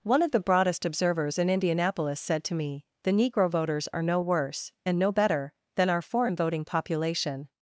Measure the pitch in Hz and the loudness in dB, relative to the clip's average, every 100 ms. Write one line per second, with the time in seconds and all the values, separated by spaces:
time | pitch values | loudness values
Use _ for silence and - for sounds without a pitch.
0 | 202 269 330 214 180 185 185 170 170 156 | 2 2 4 0 4 4 4 0 -4 0
1 | 180 170 147 156 180 190 180 165 180 190 | 0 0 -2 0 0 2 2 2 0 0
2 | 147 143 - 160 - 165 147 143 _ _ | -4 -4 -2 -2 -2 -4 -4 -8 _ _
3 | 190 202 247 220 180 165 160 151 - 165 | 0 2 2 2 2 2 0 -2 -4 -2
4 | 165 180 175 175 139 - - _ 185 175 | 0 0 0 0 0 -6 -14 _ -2 0
5 | 196 202 208 156 139 _ _ - 185 175 | 2 2 2 0 -4 _ _ 0 0 0
6 | - 240 233 175 165 160 156 165 - 156 | -2 -2 0 0 0 -2 -2 -4 -2 -2
7 | 160 165 151 135 147 _ | -2 -2 -4 -6 -12 _